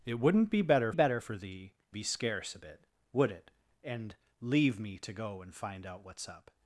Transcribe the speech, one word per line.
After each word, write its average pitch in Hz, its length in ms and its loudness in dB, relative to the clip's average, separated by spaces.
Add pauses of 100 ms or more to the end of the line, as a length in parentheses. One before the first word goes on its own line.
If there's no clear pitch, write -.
"It 120 140 -4
wouldn't 202 300 6
be 208 120 4
better 135 300 4
better 123 280 4
for 107 180 -8
thee 95 360 -12 (160)
be 107 120 -8
scarce 107 520 -4
a - 40 -16
bit, 76 280 -18 (280)
would 123 180 4
it, 87 200 -14 (320)
and 117 320 -8 (260)
leave 127 380 4
me 101 200 -8
to - 140 -10
go 101 280 -8
and 90 140 -16
find 95 300 -8
out 95 200 -12
what's - 240 -12
up? 82 220 -18 (160)